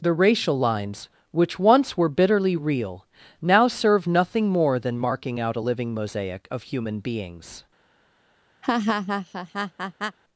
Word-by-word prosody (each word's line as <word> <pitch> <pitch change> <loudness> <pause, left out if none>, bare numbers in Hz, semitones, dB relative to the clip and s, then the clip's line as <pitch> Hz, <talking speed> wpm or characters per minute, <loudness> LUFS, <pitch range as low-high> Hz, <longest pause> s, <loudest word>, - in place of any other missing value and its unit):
The 170 0 +3
racial 190 -4 +3
lines, 105 -5 -2 0.2
which 170 +1 0
once 235 +8 +6
were 170 -3 +2
bitterly 190 +3 +3
real, 120 - -4 0.3
now 200 +8 +6
serve 215 -6 +2
nothing 180 +5 +2
more 155 -9 +2
than 120 0 -4
marking 125 0 -3
out 115 0 -3
a 115 - -4
living 120 0 -3
mosaic 105 -3 -6
of 130 -4 -7
human 110 -5 -6
beings. 95 -8 -9
135 Hz, 120 wpm, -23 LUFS, 115-185 Hz, 0.3 s, once